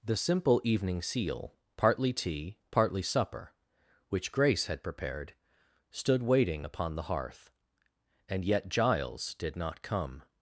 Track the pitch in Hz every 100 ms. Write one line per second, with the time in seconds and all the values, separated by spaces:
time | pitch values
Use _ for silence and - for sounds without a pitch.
0 | 110 110 - 180 160 123 117 110 92 90
1 | - 127 87 62 - _ _ - 110 -
2 | 131 123 90 76 82 - _ - 110 98
3 | - 131 104 - - _ _ _ _ _
4 | _ 95 - - 143 95 - 80 - -
5 | 76 67 71 _ _ _ _ _ _ -
6 | - 131 120 131 101 76 73 - 82 78
7 | 76 80 64 - - _ _ _ _ _
8 | _ _ - 98 90 101 95 117 117 92
9 | 64 - - - 82 85 82 - - 101
10 | 71 69 - _